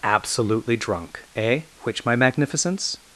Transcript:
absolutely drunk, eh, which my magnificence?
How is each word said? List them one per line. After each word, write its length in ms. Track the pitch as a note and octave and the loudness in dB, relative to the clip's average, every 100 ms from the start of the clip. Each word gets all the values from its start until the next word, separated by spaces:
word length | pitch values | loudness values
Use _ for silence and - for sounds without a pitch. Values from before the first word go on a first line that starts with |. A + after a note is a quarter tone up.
absolutely 720 | G#2+ G#2 - - G#2+ A2 A2+ A2+ | 4 2 2 -2 2 0 0 -2
drunk, 480 | A2 F2+ E2 - - | 0 -4 -6 -16 -10
eh, 260 | - A2 C3+ D#3 - | -4 0 0 -2 -8
which 240 | - - | -6 -2
my 100 | A#2+ | 0
magnificence? 840 | A#2+ B2+ C#3 C#3 D#3 F3 F#3+ - - - | 4 4 4 0 0 -2 -4 -6 -8 -14